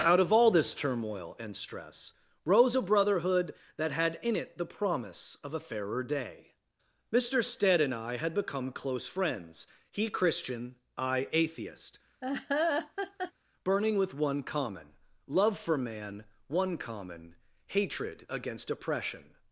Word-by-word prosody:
Out 175 +2 +7
of 190 +3 +4
all 230 +1 +9
this 170 -7 +5
turmoil 110 - -3
and 110 -3 -8
stress - - -6 0.3
rose 240 +9 +6
a 260 - +4
Brotherhood 185 -3 +3 0.2
that 160 0 0
had 165 +3 +1
in 235 -1 +1
it - - -5
the 175 - -2
promise 145 - -2
of 145 +1 -9
a 160 - -2
fairer 110 -5 -4
day. 140 -2 -6 0.6
Mister 245 +1 +4
Stead 185 -5 +6
and 145 -4 +3
I 120 +1 -4
had 165 +3 -2
become 135 -9 -2
close 130 -1 -3
friends 90 - -3 0.2
he 215 +2 0
Christian, 125 - +1 0.2
I 130 0 0
Atheist, 160 0 -1 1.6
burning 205 +3 +2
with 195 -1 +1
one 145 -1 -1
common 100 - -5 0.3
love 200 +9 +3
for 165 -2 0
man, 105 -5 -6 0.2
one 180 +3 0
common 90 -9 -10 0.3
hatred 200 0 0
against - - -3
oppression. - - -4
155 Hz, 135 wpm, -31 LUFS, 120-190 Hz, 1.6 s, all